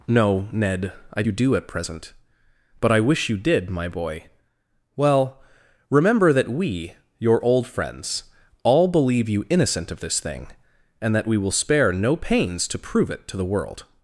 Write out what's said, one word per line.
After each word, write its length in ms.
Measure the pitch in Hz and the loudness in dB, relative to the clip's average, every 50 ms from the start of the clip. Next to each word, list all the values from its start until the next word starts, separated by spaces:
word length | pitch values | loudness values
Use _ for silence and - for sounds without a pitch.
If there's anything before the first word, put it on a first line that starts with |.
| _ | _
"No, 420 | - 117 117 110 101 98 95 98 107 | 2 2 4 4 4 0 -2 -4 -4
Ned, 420 | - 110 107 98 95 92 95 90 - - - - - | -2 -2 0 0 0 -2 -4 -8 -8 -14 -20 -10 -6
I 80 | 107 107 | -4 -2
you 60 | 110 | -2
do 240 | 98 110 123 135 120 | 0 0 0 0 0
at 120 | 90 - | 0 -2
present; 460 | - - 87 85 - 85 80 - - - - _ _ _ _ _ _ _ _ _ _ _ - | -6 -10 -8 -8 -8 -12 -14 -14 -18 -20 -20 _ _ _ _ _ _ _ _ _ _ _ -2
but 120 | - 113 | 0 2
I 80 | 110 110 | 4 4
wish 300 | 110 123 160 - - - | 4 2 2 0 0 -4
you 80 | 113 | -4
did, 320 | 95 107 160 170 113 92 95 | -2 0 0 0 0 0 -4
my 180 | 95 87 85 | -6 -6 -6
boy. 380 | 87 85 90 85 80 78 85 - - _ _ _ _ _ _ _ _ _ _ _ _ _ | -6 -6 -6 -6 -6 -6 -8 -12 -18 _ _ _ _ _ _ _ _ _ _ _ _ _
Well, 460 | - 143 147 139 135 131 127 - _ - _ _ _ _ _ _ _ _ _ | -2 0 2 2 2 0 -2 -6 _ -20 _ _ _ _ _ _ _ _ _
remember 420 | 131 143 160 202 240 226 190 165 | 2 4 4 4 4 4 4 4
that 160 | 139 131 - | 4 4 2
we, 460 | 104 117 151 196 151 95 85 82 85 - _ _ _ _ | 0 -4 -4 -4 -4 -4 -6 -8 -10 -14 _ _ _ _
your 260 | _ 113 113 113 113 - | _ 2 2 2 4 4
old 240 | 120 127 127 120 | 2 2 2 0
friends, 560 | - - - 82 64 62 65 - - - - - - _ _ _ _ _ _ _ | -2 -6 -6 -6 -6 -8 -12 -10 -10 -10 -10 -10 -14 _ _ _ _ _ _ _
all 240 | 113 131 156 180 | 4 4 4 4
believe 400 | 185 175 165 139 127 123 120 113 | 4 4 2 2 4 2 0 0
you 180 | 107 104 101 - - | 0 0 -2 0 2
innocent 420 | 170 185 143 - - - - - | 2 2 2 2 0 -6 -6 -8
of 80 | 85 - | -10 -10
this 200 | - 78 - - | -8 -6 -6 -6
thing, 280 | - 82 71 64 62 - - _ _ _ _ _ _ _ _ _ | -6 -8 -10 -10 -12 -16 -18 _ _ _ _ _ _ _ _ _
and 120 | 110 110 110 | -2 0 0
that 140 | 107 - | 0 0
we 100 | 113 113 | 0 0
will 140 | 104 98 98 | 0 0 0
spare 400 | 92 - - - 147 151 131 98 | -2 -4 0 0 2 2 4 2
no 240 | 90 92 101 120 156 | 2 0 0 0 0
pains 520 | 160 - - 226 247 165 90 90 85 - | -2 -2 -2 0 0 0 -2 -4 -6 -8
to 100 | - - | -8 -8
prove 320 | - - - - 233 170 - | -10 -10 -4 0 0 0 0
it 180 | 87 - _ | -4 -12 _
to 100 | - - | -10 -6
the 80 | 95 92 | -6 -4
world. 400 | 90 101 95 69 50 - - - _ _ _ | -2 -2 -2 -2 -4 -12 -16 -18 _ _ _